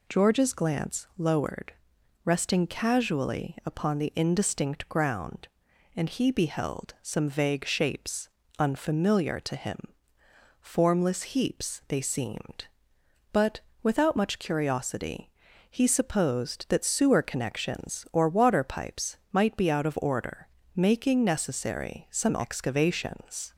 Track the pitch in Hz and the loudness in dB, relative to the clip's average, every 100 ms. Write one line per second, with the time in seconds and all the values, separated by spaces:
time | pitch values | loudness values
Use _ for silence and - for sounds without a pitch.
0 | _ 185 202 226 262 - 160 147 - - | _ 4 6 6 2 2 -2 0 -4 -8
1 | - - 160 156 - - - - _ _ | -12 -4 0 2 0 -6 -14 -20 _ _
2 | _ _ - 175 - 180 175 - 226 247 | _ _ 0 0 2 0 0 -2 0 2
3 | 226 151 127 113 - - - - 156 147 | 0 -2 -2 -4 -8 -10 -10 -4 -2 -2
4 | 151 - 165 180 202 - 143 156 - 165 | -2 0 2 2 0 -2 -2 -4 -4 0
5 | 151 104 80 - - _ _ _ _ - | 0 -2 -6 -12 -18 _ _ _ _ -4
6 | 165 - 254 254 156 - 76 - - - | -4 2 2 2 0 0 -6 -8 -12 -16
7 | - - 147 143 143 139 - - 151 - | -4 0 0 2 0 0 -4 -2 -2 -2
8 | - - - _ _ - 147 139 - 156 | -8 -10 -12 _ _ -2 -2 0 -2 2
9 | 185 208 143 - - 131 104 - - _ | 4 2 2 -4 -8 -8 -8 -8 -14 _
10 | _ _ _ _ _ _ - - 170 175 | _ _ _ _ _ _ -4 2 4 4
11 | 180 185 - 269 220 - - - _ 139 | 2 -2 -4 -2 -2 -4 -10 -10 _ -4
12 | 131 - 117 - - - - _ _ _ | -2 -4 -4 -8 -14 -18 -20 _ _ _
13 | _ _ _ 208 214 - _ _ 220 226 | _ _ _ 2 2 -2 _ _ 0 4
14 | 311 254 202 - - 160 147 127 - - | 2 2 -2 -4 -2 0 0 -2 -4 -6
15 | 78 - - _ _ - _ - 247 - | -6 -8 -12 _ _ -20 _ 0 2 2
16 | 247 214 160 123 120 - - 175 - - | 2 2 2 2 -4 -8 0 0 0 2
17 | 277 196 - 131 110 - - - - - | 6 4 4 -4 -4 -4 -6 -6 -8 -12
18 | - 165 160 190 247 185 131 - 64 - | -2 2 2 6 6 4 0 -6 -8 -6
19 | - - _ 190 220 - 180 147 151 - | -8 -8 _ 2 2 2 2 2 0 -2
20 | 147 127 - - - _ _ - 185 226 | 0 -2 -4 -12 -20 _ _ 2 2 4
21 | 277 254 220 156 - - - 71 64 - | 2 2 2 0 -2 -4 -4 -4 -6 -10
22 | - - - - - - - 135 165 - | -10 -2 0 0 -4 -4 -2 2 2 0
23 | - - - - - | -8 -10 -12 -12 -12